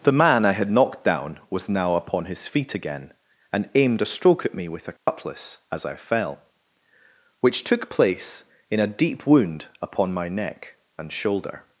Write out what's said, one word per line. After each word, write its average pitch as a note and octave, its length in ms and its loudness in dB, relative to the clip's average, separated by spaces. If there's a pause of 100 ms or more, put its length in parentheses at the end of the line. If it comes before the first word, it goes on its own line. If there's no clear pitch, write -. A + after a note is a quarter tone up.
The C#3+ 80 6
man C#3 340 4
I G2 80 4
had G2+ 180 -2
knocked C3 320 2
down D#2 360 -2 (120)
was F#2 180 -4
now F#2 240 0
upon F2 320 -2
his F2+ 220 -6
feet C#3+ 260 -4
again, D2 400 -8 (400)
and G2+ 220 -2
aimed B2+ 260 4
a G#2 40 2
stroke - 400 2
at - 100 -4
me F2+ 120 -8
with D#2+ 200 -10
a - 40 -12
cutlass - 680 -6 (120)
as D#2+ 140 -6
I C#2 100 -6
fell, F#2 440 -4 (1000)
which B2+ 240 2
took A#3 240 2
place - 560 0 (280)
in G#2+ 80 0
a G#2+ 80 2
deep D3 400 -2
wound G2+ 400 4 (120)
upon - 320 -2
my F2 160 -4
neck F#2 480 -8 (220)
and D#2+ 140 -6
shoulder. - 540 -4 (160)